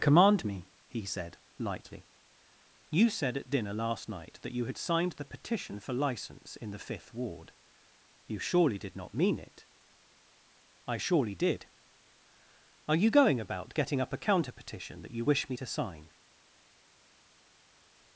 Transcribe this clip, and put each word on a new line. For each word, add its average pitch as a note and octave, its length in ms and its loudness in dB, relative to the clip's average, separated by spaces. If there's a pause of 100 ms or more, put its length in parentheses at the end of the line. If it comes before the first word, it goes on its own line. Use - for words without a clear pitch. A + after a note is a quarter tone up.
"Command F#3 420 8
me," G2 240 -4 (200)
he A2 180 -6
said, F2 320 -8 (220)
lightly. F#2+ 480 -6 (800)
"You G3+ 220 6
said B2+ 260 -2
at - 140 -6
dinner G#2+ 240 0
last A2+ 340 -2
night F2 340 -10
that A#2 120 -8
you B2 100 -2
had A#2+ 140 -6
signed F3 340 0
the - 140 -10
petition - 520 -6
for C3 140 -6
license B2+ 640 -4
in A2 140 -8
the G2+ 80 -8
Fifth - 340 -10
Ward. F#2+ 400 -8 (720)
You G#2+ 120 -6
surely D3 400 2
did F#2+ 180 -8
not F#2+ 180 -10
mean D3+ 240 2
it."" - 280 -16 (1200)
I A#2+ 80 -2
surely A#2 380 2
did. D#3 320 0 (1200)
Are D#3 80 4
you G3+ 140 4
going G3 320 6
about F#2 320 -6
getting C3+ 260 0
up B2+ 140 -2
a - 40 -8
counter F3 340 2
petition - 500 -12
that G#2 100 -12
you A#2 140 -2
wish C#3 260 2
me B2+ 60 -2
to B2 120 -6
sign E2 460 -6 (2000)